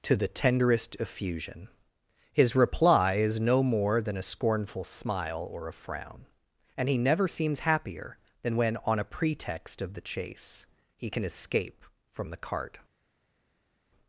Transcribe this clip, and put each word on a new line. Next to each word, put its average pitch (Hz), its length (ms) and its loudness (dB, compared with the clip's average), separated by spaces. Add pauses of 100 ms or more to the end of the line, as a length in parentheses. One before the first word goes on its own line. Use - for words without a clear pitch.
To 135 120 2
the 101 120 0
tenderest 123 680 2
effusion 87 720 -6 (640)
his 131 220 6
reply 123 600 6
is 110 240 2
no 120 220 4
more 113 400 2
than 107 160 -4
a 92 60 -4
scornful 107 600 -2
smile 87 680 -4
or 82 160 -8
a 78 60 -8
frown, 80 520 -10 (500)
and 135 140 -2
he 135 80 0
never 151 300 2
seems 156 320 -2
happier 151 580 -4 (240)
than 117 140 0
when 117 220 2
on 113 200 0
a 104 80 -2
pretext - 720 -4
of 95 140 -4
the 101 80 -10
chase - 640 -8 (320)
he 117 120 -8
can 113 140 -4
escape - 600 -2 (260)
from - 180 -8
the 85 80 -10
cart. - 420 -8 (1300)